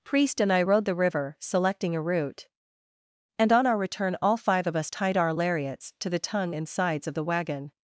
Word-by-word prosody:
Priest 280 -4 +2
and 200 -2 +3
I 180 -1 +5
rode 205 +4 +4
the 190 - 0
river, 155 -5 -1
selecting 190 -2 0
a 160 - -2
route; 170 - -3 0.9
and 225 +1 +4
on 245 +3 +6
our 235 -3 +3
return, 190 -1 -2
all 205 +4 +4
five 185 -5 +1
of 170 - -1
us 155 -1 -2
tied 190 -2 -1
our 165 -2 +2
lariats 160 -6 -3
to 190 - -4
the 175 -1 -1
tongue 185 -3 -3
and 155 +1 -6
sides 170 -5 -2
of 155 - -5
the 160 - -3
wagon. 150 -4 -3
180 Hz, 215 wpm, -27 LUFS, 160-195 Hz, 0.9 s, on